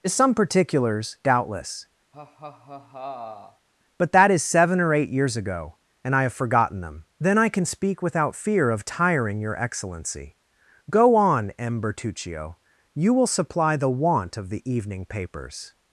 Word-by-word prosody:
"Some 255 +8 +4
particulars, 145 - 0
doubtless, 120 +1 -1 2.1
but 175 -4 0
that 190 +1 +8
is 165 -7 +2
seven 175 +3 +3
or 165 -3 +2
eight 150 -3 +1
years 135 -2 -1
ago, 95 -7 -8 0.3
and 130 - -4
I 135 0 +4
have 125 -4 -2
forgotten 115 -6 0
them." 80 -1 -14 0.2
"Then 195 +6 +3
I 225 0 +5
can 190 -4 -2
speak 190 +2 -4
without 165 -4 -1
fear 200 - 0
of 110 -2 -3
tiring 150 - 0
your 110 0 -6
excellency." 85 - -8 0.5
"Go 235 +3 +6
on, 165 - +3
M. 115 0 -6
Bertuccio; 90 -7 -8 0.4
you 190 +11 +2
will 255 -1 +3
supply 160 -3 0
the 135 -2 0
want 130 - -1
of 100 -4 -10
the 110 +5 -9
evening 105 -6 -6
papers." 95 -2 -11
130 Hz, 145 wpm, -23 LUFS, 105-175 Hz, 2.1 s, that